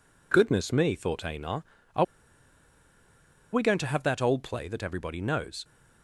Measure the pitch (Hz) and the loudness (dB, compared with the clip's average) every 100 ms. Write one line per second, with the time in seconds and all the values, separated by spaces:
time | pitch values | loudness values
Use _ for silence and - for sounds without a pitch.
0 | _ _ _ 180 - 101 - 123 165 92 | _ _ _ 4 6 2 2 2 2 0
1 | 90 80 82 78 76 123 - _ _ - | -2 -4 -6 -6 -6 -6 -8 _ _ -2
2 | 180 _ _ _ _ _ _ _ _ _ | -2 _ _ _ _ _ _ _ _ _
3 | _ _ _ _ _ 240 226 202 131 147 | _ _ _ _ _ 0 2 2 0 0
4 | 139 127 123 131 - 120 82 92 92 90 | 0 2 2 2 -2 -8 -6 -6 -6 -6
5 | 87 85 101 147 71 - - _ _ _ | -6 -4 -2 -2 -4 -12 -16 _ _ _